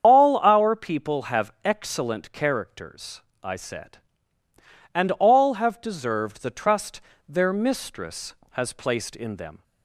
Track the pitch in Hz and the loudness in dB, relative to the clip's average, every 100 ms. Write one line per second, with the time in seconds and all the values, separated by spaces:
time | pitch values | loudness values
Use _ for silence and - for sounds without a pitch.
0 | 220 269 285 277 208 214 214 220 - 151 | 8 8 6 4 4 4 2 -2 -4 -6
1 | - 147 - 120 104 _ 190 208 - - | -4 -6 -2 -2 -2 _ -4 -2 -6 -6
2 | 120 110 - - 147 123 92 - 87 - | -4 -6 -8 -4 -2 -2 -6 -14 -18 -16
3 | - - _ _ 95 95 - 80 82 - | -18 -20 _ _ -10 -10 -10 -14 -16 -20
4 | _ _ _ _ _ _ _ - _ 175 | _ _ _ _ _ _ _ -20 _ -2
5 | 190 - 208 262 277 208 233 - 220 180 | -2 2 6 6 4 0 -4 -4 -10 -6
6 | 127 107 107 - 123 - 208 208 - - | -4 -2 -4 -6 -10 -2 0 0 -4 -18
7 | - _ - 156 185 202 240 254 - - | -20 _ -8 -2 -2 0 -2 -4 -8 -12
8 | 85 - - - _ - 123 - 131 120 | -12 -12 -16 -18 _ -6 -6 -4 -4 -2
9 | - - 117 95 82 85 _ _ | -4 -10 -10 -8 -12 -16 _ _